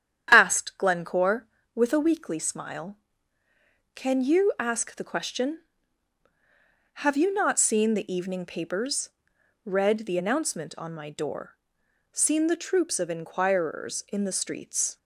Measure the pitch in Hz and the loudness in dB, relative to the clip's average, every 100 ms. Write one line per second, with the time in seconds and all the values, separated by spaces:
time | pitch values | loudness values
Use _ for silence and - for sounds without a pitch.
0 | _ _ - 226 185 - - - 196 175 | _ _ 8 8 8 0 -4 -2 0 0
1 | 165 180 185 220 - _ _ - 240 302 | 0 2 2 2 -6 _ _ 0 2 4
2 | 311 311 - 160 - 156 151 151 175 202 | 2 0 -4 -4 -4 -6 -10 -10 -10 -16
3 | _ _ _ _ _ _ _ _ _ - | _ _ _ _ _ _ _ _ _ -6
4 | 262 262 254 339 403 - - 233 - - | 0 2 4 4 4 2 -2 -2 -6 -8
5 | 185 170 165 - 254 320 _ _ _ _ | -6 -6 -6 -2 -4 -4 _ _ _ _
6 | _ _ _ _ _ _ _ _ _ - | _ _ _ _ _ _ _ _ _ -2
7 | 294 277 370 392 330 254 - 220 220 214 | -2 2 0 2 0 2 2 2 2 0
8 | - 180 185 185 175 - 165 180 254 - | -2 -6 -4 -8 -8 -8 -6 -4 -2 -4
9 | - _ _ _ _ _ 208 190 196 220 | -6 _ _ _ _ _ -2 2 2 0
10 | 214 175 185 285 320 175 151 - 165 165 | -2 -2 0 -2 -2 -6 -10 -10 -12 -10
11 | 151 151 147 - - _ _ _ _ _ | -12 -6 -6 -6 -12 _ _ _ _ _
12 | _ - - 311 320 349 - 370 320 - | _ -2 0 2 2 0 0 0 0 -2
13 | 170 165 165 - 185 190 160 - - - | -4 -6 -8 -2 2 2 0 -6 -8 -10
14 | - 202 196 - - 156 - - - - | -6 -4 -2 -4 -6 -8 -6 -4 -4 -4